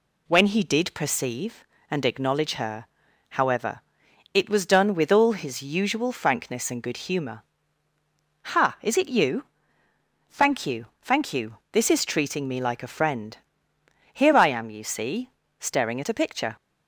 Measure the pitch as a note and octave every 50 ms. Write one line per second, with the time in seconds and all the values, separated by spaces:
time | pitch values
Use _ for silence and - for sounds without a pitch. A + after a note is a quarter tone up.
0 | _ _ _ _ _ _ E3 F3 G3+ G3+ G3+ A3+ F#3 - C#3+ D3 F3+ - _ -
1 | D#3+ C#3+ - - C#3 B2+ A#2 B2 F3 A3+ - - _ _ _ _ _ _ D3+ D3
2 | C3 B2 - - C3+ C3+ C3+ D3 D#3 D3 - - A#2+ A2 G#2+ A2 A#2 _ _ _
3 | _ _ _ _ _ _ - - C3 C3 B2+ A#2 A#2 G2+ - - _ _ _ _
4 | _ _ _ _ _ _ _ G3+ - - G#3 G#3 F3 - G3 F#3+ G3 G#3 G3+ E3
5 | D#3 C#3+ G3 G#3+ A3+ A#3 A3 F#3 - C#3 B2 - C#3 C#3 D3 F3+ G3+ G3+ - A3
6 | A#3+ B3+ A#3+ - - D#3 B2+ A#2 - - B2 B2 - - B2+ A#2+ - B2+ B2 -
7 | - - F#3 F#3 D#3 A#2 A2 A2 _ _ _ _ _ _ _ _ _ _ _ _
8 | _ _ _ _ _ _ _ _ _ - - F4 - - - _ - - A3+ F#4+
9 | - - B3+ A3 D#3+ B2+ D3+ B3+ - _ _ _ _ _ _ _ _ _ _ _
10 | _ _ _ _ _ _ _ - C#4+ C#4+ C#4 - - D3+ B2 A2+ A#2 _ _ _
11 | _ - B3 D4+ C#4+ - - C3+ A2 A2 A#2 _ _ _ - G#3 A#3 - E4+ -
12 | - - - E3 D3 C3 - D3+ C#3 C3 B2+ B2+ B2+ B2 A#2+ - B2+ A#2+ - -
13 | D#3 D#3 C#3 A#2 G#2 G#2+ A2 - _ _ _ _ _ _ _ _ _ _ _ _
14 | _ _ _ - B3+ D4+ D4 B3 F#3 D#3 B2+ A#2 A2+ A2 G#2+ G#2+ G#2+ - - -
15 | A2 B2 D#3+ A#3+ B3+ _ _ _ _ _ _ _ - - - C#3+ A#2+ A2 A#2 B2+
16 | C#3+ - A3 - D#4 - - - C3+ A2 A2 _ _ _ _ _ _